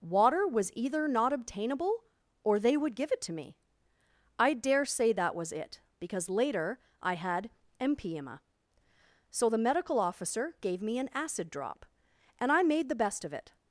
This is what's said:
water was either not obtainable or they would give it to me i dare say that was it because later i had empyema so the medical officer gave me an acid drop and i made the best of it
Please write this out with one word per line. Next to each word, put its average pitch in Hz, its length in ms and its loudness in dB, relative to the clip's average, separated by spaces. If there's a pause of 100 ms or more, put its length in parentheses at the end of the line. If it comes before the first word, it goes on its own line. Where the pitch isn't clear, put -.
water 233 460 4
was 220 260 0
either 285 340 -2
not 247 240 2
obtainable 277 720 -2 (400)
or 208 160 4
they 240 160 4
would 294 200 0
give 285 160 -2
it 494 100 -2
to - 120 -6
me 156 240 -10 (800)
i 262 160 4
dare 269 320 2
say 226 280 2
that 180 220 0
was 165 160 -6
it - 300 -10 (180)
because 180 300 -6
later 208 500 0 (220)
i 180 120 -2
had 180 380 -4 (280)
empyema 160 600 -4 (920)
so 233 180 0
the 220 80 2
medical 285 400 2
officer 208 600 -2
gave 180 220 -4
me 220 180 -2
an 277 140 -4
acid 262 360 -4
drop 135 360 -8 (520)
and 254 140 2
i 339 120 6
made 311 260 2
the 294 60 0
best 214 280 -2
of 156 80 -8
it - 220 -12 (160)